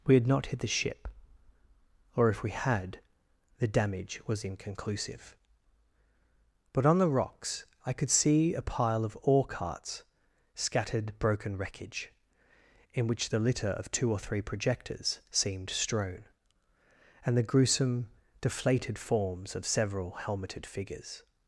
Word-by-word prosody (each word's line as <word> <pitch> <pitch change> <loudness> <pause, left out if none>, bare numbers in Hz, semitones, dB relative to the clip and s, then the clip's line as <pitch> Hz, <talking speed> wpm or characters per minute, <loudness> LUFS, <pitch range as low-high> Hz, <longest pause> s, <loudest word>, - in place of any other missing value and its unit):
We 135 - +10
had 125 -3 +6
not 135 +2 +3
hit 140 - -5
the 125 - -3
ship. - - -1 1.1
Or 115 -1 +6
if 105 -1 -2
we 110 - -2
had, 95 -4 -1 0.6
the 120 - +2
damage 100 -3 -1
was 110 -3 -3
inconclusive. 100 +1 -7 1.4
But 135 - +2
on 160 +3 +8
the 185 -2 +5
rocks 130 -4 -1 0.2
I 130 - -1
could 145 0 -3
see 155 +6 +6
a - - -3
pile 110 -2 0
of 110 - -7
ore 135 -1 +6
carts - - -7 0.5
scattered 110 -2 -1
broken 105 -2 0
wreckage, 95 -1 -7 0.8
in 120 -3 0
which 115 -1 0
the 115 - 0
litter 110 -3 +1
of - - -6
two 120 -3 +2
or 105 - 0
three 105 0 -3
projectors 125 +5 -2
seemed 95 -1 +1
strewn. 100 -5 -1 1.0
And 120 -1 +3
the 120 - +5
gruesome 125 -1 +4 0.3
deflated 125 -4 0
forms 100 -3 -2
of - - -7
several 100 -4 0
helmeted 100 -3 -6
figures. 100 -1 -9
110 Hz, 135 wpm, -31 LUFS, 100-125 Hz, 1.4 s, We